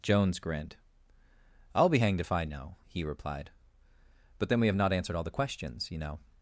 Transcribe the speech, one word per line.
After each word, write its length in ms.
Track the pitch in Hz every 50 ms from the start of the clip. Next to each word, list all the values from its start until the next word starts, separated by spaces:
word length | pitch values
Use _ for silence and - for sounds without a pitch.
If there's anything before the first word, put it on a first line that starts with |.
Jones 380 | - - 101 101 98 95 87 -
grinned. 380 | - 82 80 76 78 - - - _ _ _ _ _ _ - - - _ - - - - - - - - -
"I'll 120 | 107 160
be 120 | 180 160
hanged 240 | 123 117 104 95 87
if 100 | 85 -
I 140 | 92 85 82
know," 320 | 76 73 69 67 76 - _ _
he 160 | - - 90 80
replied. 480 | 76 71 - - 78 71 71 73 - - _ - _ _ _ _ _ _ _ - - _ _ _ _ -
"But 100 | - 107
then 140 | - 123 117
we 60 | 117
have 80 | 107 95
not 180 | 98 101 95 95
answered 240 | 90 85 - 87
all 100 | 85 82
the 120 | 82 -
questions, 520 | - 139 127 - - - 69 58 - - -
you 80 | 87
know. 220 | 80 78 73 76 - - - - _